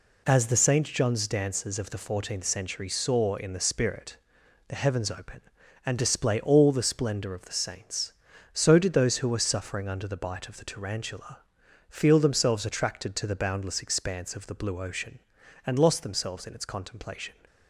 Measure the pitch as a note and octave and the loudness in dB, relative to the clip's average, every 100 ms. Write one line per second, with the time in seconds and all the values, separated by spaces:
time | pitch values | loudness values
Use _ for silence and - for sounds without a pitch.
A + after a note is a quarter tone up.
0 | _ _ - C3 A#2 A#2+ - D3 D3 - | _ _ 4 4 4 4 4 4 2 2
1 | B2 A#2+ G#2 G#2 G2 F#2+ G#2 G2 G2 G#2+ | 2 2 0 -2 -2 -4 -6 -8 -6 -10
2 | - G#2 - G2+ - G#2 F#2 - F#2+ - | -4 -4 -4 -6 -4 -4 -6 -8 -6 -4
3 | - B2 G#2 G2 G2 F#2 - - A2+ - | 0 2 2 -2 -6 -2 -2 0 -2 -2
4 | - - _ _ _ _ _ - C#3 B2+ | -14 -20 _ _ _ _ _ 0 0 0
5 | G#2+ G#2 - - _ _ - _ - B2 | -4 -6 -12 -18 _ _ -20 _ -4 0
6 | A#2 - A#2 G#2+ - D3 C#3+ C3 - - | 0 0 0 0 6 8 8 4 -2 -2
7 | A#2+ G2+ G2 F2+ - - - F2+ - - | -4 -4 -6 -10 -8 -6 -6 -10 -10 -8
8 | - _ _ - - - - E3 F#3+ D3+ | -8 _ _ -20 -12 0 6 6 6 2
9 | B2+ - B2 A#2 - G#2 - G#2 G2 F#2+ | 2 2 -2 0 -2 -2 -4 -6 -4 -6
10 | G2+ F#2+ F#2 F2+ - - - - G2 A2 | -6 -6 -6 -8 -12 -14 -14 -10 -8 -6
11 | A2+ - - - _ _ _ _ _ - | -8 -12 -16 -20 _ _ _ _ _ 2
12 | D3+ D#3 D3 C3 C3 G#2+ G#2+ - A#2+ - | 6 8 6 4 2 0 -2 -2 -4 -2
13 | G#2 F#2+ G#2 G2 G2 G2 G2 - - - | -8 -6 -4 -2 -2 -2 -4 -8 -4 -4
14 | - F2+ F2 G2+ - F#2+ G#2 F2+ F#2 - | -4 -6 -8 -12 -12 -6 -6 -4 -6 -8
15 | - - _ _ - - - C3 D#3+ - | -10 -14 _ _ -20 -10 -2 4 4 4
16 | G#2+ F#2+ F#2+ F2+ - - - G2+ F#2 G#2+ | -4 -6 -6 -8 -12 -12 -8 -8 -10 -12
17 | - G2 - - _ _ | -12 -12 -14 -16 _ _